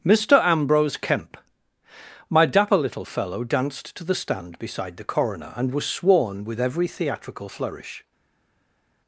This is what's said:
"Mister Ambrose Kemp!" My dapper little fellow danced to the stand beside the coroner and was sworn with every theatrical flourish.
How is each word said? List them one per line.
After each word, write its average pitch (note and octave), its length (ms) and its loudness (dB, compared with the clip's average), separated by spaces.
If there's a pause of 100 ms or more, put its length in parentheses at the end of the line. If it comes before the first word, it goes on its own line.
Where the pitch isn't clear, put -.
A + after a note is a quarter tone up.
"Mister G#3+ 340 6
Ambrose D3+ 600 2
Kemp!" G2+ 400 -2 (920)
My D#3+ 180 6
dapper G3 300 4
little B2+ 280 -2
fellow G2+ 380 -4
danced C3+ 540 -4
to - 60 -12
the F3 120 -2
stand F2+ 420 -6
beside F#2 400 -8
the F2+ 60 -14
coroner G#2 520 -2
and B2+ 160 0
was C3+ 140 -2
sworn A#2+ 580 2
with A2 160 -6
every C3+ 280 0
theatrical D3+ 640 -6
flourish. - 580 -8 (1040)